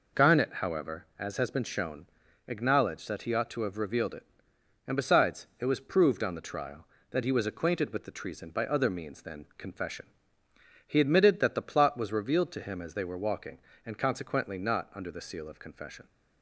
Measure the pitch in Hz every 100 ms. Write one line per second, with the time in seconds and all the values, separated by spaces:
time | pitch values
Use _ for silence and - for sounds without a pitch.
0 | _ - 143 160 113 - 92 78 71 80
1 | - - 101 101 123 135 117 - 85 73
2 | 82 _ _ _ - 104 123 139 107 80
3 | - 101 - 113 117 - 104 101 101 117
4 | 104 80 _ _ _ _ _ _ - 135
5 | - 170 101 - - _ 127 135 - 190
6 | 165 113 104 82 - 82 69 73 - _
7 | _ 135 120 127 107 - 165 175 127 104
8 | - - 95 78 82 107 117 143 123 90
9 | 78 69 - 76 73 - 98 - 85 -
10 | - _ _ _ _ _ - - _ 147
11 | 139 175 202 196 127 - - 147 143 123
12 | 104 107 104 160 170 - 98 92 85 101
13 | 90 90 104 95 - 71 _ - - 107
14 | 135 120 139 139 - 95 104 104 - 101
15 | 87 82 - 87 78 76 80 - 76 -
16 | - _ _ _